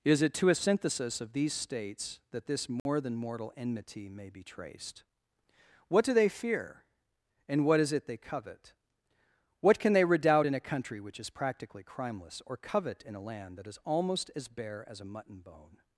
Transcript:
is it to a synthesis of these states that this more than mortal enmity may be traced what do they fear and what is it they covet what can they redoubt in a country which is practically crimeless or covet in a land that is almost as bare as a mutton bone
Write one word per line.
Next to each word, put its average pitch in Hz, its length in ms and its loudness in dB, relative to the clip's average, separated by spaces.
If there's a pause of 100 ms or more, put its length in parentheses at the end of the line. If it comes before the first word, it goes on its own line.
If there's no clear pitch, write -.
is 147 200 6
it 151 120 2
to 185 140 4
a 170 60 6
synthesis 160 640 0
of 113 120 -10
these 143 200 0
states - 680 -8 (100)
that - 160 -8
this 143 200 -2
more 143 320 -2
than 127 160 -4
mortal 117 400 -6
enmity 110 540 -6
may 98 220 -14
be 95 120 -16
traced - 600 -14 (840)
what 208 160 6
do 262 80 2
they 220 140 8
fear 175 580 -4 (640)
and 143 180 2
what 156 140 6
is 151 140 2
it 143 140 -2
they 117 100 -8
covet - 560 -12 (840)
what 208 180 6
can 208 160 4
they 190 120 8
redoubt 151 420 6
in 139 100 0
a 127 60 -4
country 120 400 -6
which 101 180 -12
is 110 100 -10
practically 123 540 -6
crimeless 107 600 -8
or 131 100 -8
covet 160 480 -4
in 104 120 -12
a 98 60 -10
land 101 360 -10
that 101 100 -14
is 104 120 -14
almost 180 580 -2
as 127 100 -8
bare 110 420 -10
as 104 120 -14
a 101 40 -14
mutton 104 360 -14
bone 80 380 -20 (180)